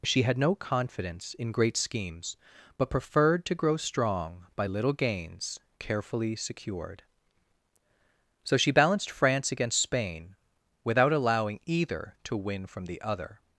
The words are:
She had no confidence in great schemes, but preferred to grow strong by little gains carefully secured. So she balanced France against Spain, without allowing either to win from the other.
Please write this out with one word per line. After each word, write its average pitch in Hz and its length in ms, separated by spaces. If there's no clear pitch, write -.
She 127 200
had 123 160
no 156 160
confidence 104 800
in 117 160
great 113 260
schemes, 85 580
but - 140
preferred 156 560
to 185 100
grow 160 220
strong 90 760
by 104 100
little 107 300
gains 90 680
carefully 110 560
secured. 95 680
So - 140
she 139 140
balanced 156 380
France 135 440
against 120 260
Spain, 92 560
without 127 300
allowing 113 520
either 165 600
to - 100
win 98 320
from 92 200
the 87 140
other. 104 380